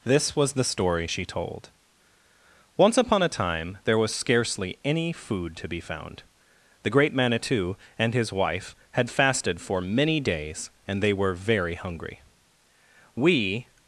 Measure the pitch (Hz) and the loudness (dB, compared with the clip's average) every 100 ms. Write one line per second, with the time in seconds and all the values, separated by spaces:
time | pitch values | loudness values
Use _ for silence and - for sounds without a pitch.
0 | 117 143 - - 139 135 123 - 92 85 | 4 2 2 0 0 0 -2 0 0 0
1 | 82 - 90 - - - - _ _ _ | -2 -6 -6 -6 -6 -10 -16 _ _ _
2 | _ _ _ _ _ _ _ - 196 247 | _ _ _ _ _ _ _ 4 6 6
3 | 247 208 180 - 90 82 85 98 - 113 | 2 2 2 0 0 -2 -6 -4 2 2
4 | 110 - - 120 113 - 92 - 139 165 | 2 -2 2 2 2 -4 -6 -4 -2 -2
5 | 165 165 - 101 85 82 82 85 - 78 | -2 -6 -6 -4 -4 -8 -8 -8 -8 -10
6 | - 87 - _ _ _ _ _ 113 127 | -10 -16 -20 _ _ _ _ _ 0 2
7 | 151 127 127 113 - 120 90 98 - - | 2 2 2 0 0 -2 -2 -6 -14 -2
8 | 113 123 110 95 90 87 - - _ - | 0 2 -2 0 0 -2 -8 -18 _ -2
9 | 123 - 135 131 - 87 - 95 90 113 | 0 2 2 2 -2 -4 -4 -4 0 0
10 | 151 156 131 90 76 80 - _ - 98 | 2 0 -2 -2 -6 -10 -14 _ -6 0
11 | 104 98 98 90 101 110 87 85 92 82 | 0 2 0 0 0 2 0 -4 -8 -10
12 | - - - _ _ _ _ _ _ _ | -12 -14 -20 _ _ _ _ _ _ _
13 | - - 151 160 98 107 - _ | -12 2 4 4 0 -2 -8 _